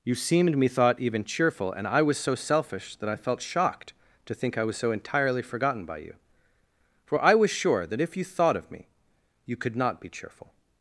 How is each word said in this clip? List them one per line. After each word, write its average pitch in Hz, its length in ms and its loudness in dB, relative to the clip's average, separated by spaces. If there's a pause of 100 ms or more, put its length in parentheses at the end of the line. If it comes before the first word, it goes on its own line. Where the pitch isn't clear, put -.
You 123 120 -2
seemed, 170 420 2
methought, 123 420 4
even 113 260 -2
cheerful, 120 500 -2
and 101 140 -6
I 123 140 2
was 147 160 4
so - 180 -2
selfish 143 600 -4
that 107 120 -4
I 107 80 -4
felt - 240 -4
shocked - 520 -4 (340)
to 117 60 -4
think 120 240 -2
I 113 60 0
was 110 140 -2
so 117 160 0
entirely 127 500 -2
forgotten 113 440 -4
by 80 120 -10
you; 78 160 -14 (880)
for 147 160 -2
I 165 140 8
was 220 160 6
sure 117 380 2
that 113 120 -4
if 170 160 -2
you 185 80 -4
thought 165 340 2
of - 140 -8
me - 180 -16 (580)
you 120 100 -4
could 117 180 -4
not 120 240 0
be 90 120 -14
cheerful. - 420 -16 (280)